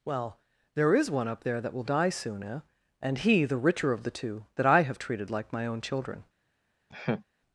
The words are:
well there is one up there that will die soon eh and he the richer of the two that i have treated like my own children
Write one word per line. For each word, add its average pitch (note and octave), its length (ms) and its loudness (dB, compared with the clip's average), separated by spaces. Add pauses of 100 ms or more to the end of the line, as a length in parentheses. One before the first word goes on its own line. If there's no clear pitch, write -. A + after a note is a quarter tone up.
well B2 340 -6 (360)
there D3+ 200 6
is C#4 160 2
one B2+ 160 0
up A2+ 160 -6
there A#2+ 200 -2
that A#2 120 -6
will B2+ 100 -6
die D3 260 2
soon G#2 340 -6
eh A2+ 160 -8 (420)
and C3+ 160 -2
he F3 280 4
the C3 120 -2
richer D3 340 2
of A2+ 120 -2
the A#2+ 80 -4
two G#2+ 340 -8 (100)
that C3 100 0
i D#3 160 8
have C3+ 160 -2
treated G2+ 320 -6
like G#2+ 220 -4
my A#2 140 -2
own A2+ 160 -4
children A2+ 420 -6 (1300)